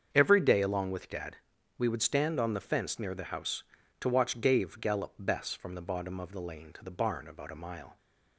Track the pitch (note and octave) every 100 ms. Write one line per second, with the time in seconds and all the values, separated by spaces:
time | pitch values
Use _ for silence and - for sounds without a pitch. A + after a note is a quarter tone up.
0 | _ - D3 G3+ C3+ G2+ G2 G2+ F#2+ F#2+
1 | - D#2+ D#2 - _ _ _ - A#2+ A2+
2 | - C#3 D3+ D#3 A2+ G#2 - C#3+ F2+ -
3 | G2+ F#2+ E2+ E2+ - - - - _ _
4 | B2+ B2+ B2 A#2 C3 C3 F2+ - G#2+ G#2
5 | F#2 - G2 F#2 - - F#2 F2+ F2 F2+
6 | F2 F#2 F2+ F#2+ F2 D#2+ D#2+ - F#2 F2+
7 | A2+ D#2 D#2 D#2+ D2+ D2+ F2 E2+ C#2+ -
8 | _ _ _